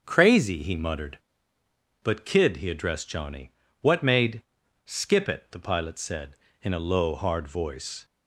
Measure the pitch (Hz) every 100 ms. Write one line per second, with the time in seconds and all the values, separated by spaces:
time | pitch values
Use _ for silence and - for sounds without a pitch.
0 | - - 190 240 110 80 76 85 80 76
1 | 73 - _ _ _ _ _ _ _ _
2 | 113 110 - 190 165 80 92 80 87 78
3 | - 82 73 69 65 _ _ _ 135 170
4 | 135 127 117 113 _ _ _ _ - -
5 | - 202 190 - _ 92 - 87 82 -
6 | - 80 71 - _ _ 104 87 85 92
7 | 82 78 95 85 71 87 78 65 - -
8 | _ _